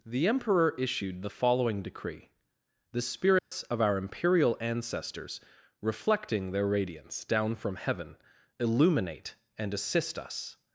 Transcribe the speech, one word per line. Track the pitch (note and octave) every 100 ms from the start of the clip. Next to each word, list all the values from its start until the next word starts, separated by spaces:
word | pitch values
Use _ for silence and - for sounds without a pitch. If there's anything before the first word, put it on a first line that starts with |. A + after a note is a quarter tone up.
The | A2+ B2 F3
emperor | C4 A3+ F#3 E3 D3+
issued | B2+ - F#2+ F2+
the | G2
following | - B2 B2+ A#2+ G2+
decree: | F#2+ - F2+ D2+ - _ _ _ _ _ _
"The | A#2+
spirits | - - F#3+ F#3+ _ -
of | - A2+
our | G#2+ G2
imperial | F#2+ - F3 F3+ C3+ A2+
ancestors, | A#2 A#2 - E2+ - E2 D#2 - - - _ _
reflecting | A2 G#2+ - G#3 - G#2+ F#2+
their | F#2+ G2+
radiance | G2+ F#2 D#2 C#2 -
down | - A2 A2 A2+
from | G#2 F#2
heaven, | - G2 D#2+ D#2 _ _ _ _
illuminate | A#2 A#2 E3+ D3 F#2 D#2 - - _ -
and | G#2
assist | G2 - E3+ - -
us. | C2+ - - - _